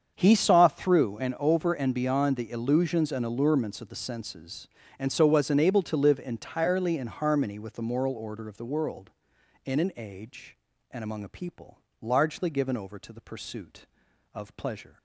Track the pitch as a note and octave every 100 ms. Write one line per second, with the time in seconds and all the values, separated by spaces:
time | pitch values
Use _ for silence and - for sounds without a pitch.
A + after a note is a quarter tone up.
0 | _ - F#3 A3 - F3 E3+ - F#3+ F3
1 | A2+ G#2+ B2+ B2+ D3 E3 E3+ E3 C3+ B2
2 | B2+ C3+ C#3+ B2+ A2 A#2 B2 D3+ F3 E3+
3 | D#3 C3 A#2 A#2+ D3 D3 G#2+ - A2+ G#2
4 | - A#2 - E2 E2+ - - _ - -
5 | C3+ - D#3 D3+ C#3 C#3+ E3 G3 F3 D3+
6 | C#3+ C#3 C3 A2+ - E3 E3 F#3 F3+ D#3+
7 | A#2+ - D3+ D3 A2+ G#2 G#2+ - A2+ B2
8 | C3+ A#2+ A2 G#2+ A2 G2+ A#2+ D3+ D3 F2+
9 | G2+ _ _ _ _ _ - C3 F#3 -
10 | G#2+ G2 A2+ - - _ _ _ _ A#2
11 | G#2+ G#2+ G2+ - F3 - - _ _ _
12 | A2 B2+ D#3 - F3 C#3 C3 A#2+ G2 G2+
13 | - A2 - A2+ - A#2 E2+ - _ _
14 | _ _ _ - G#2 - C3+ G#2 E2 _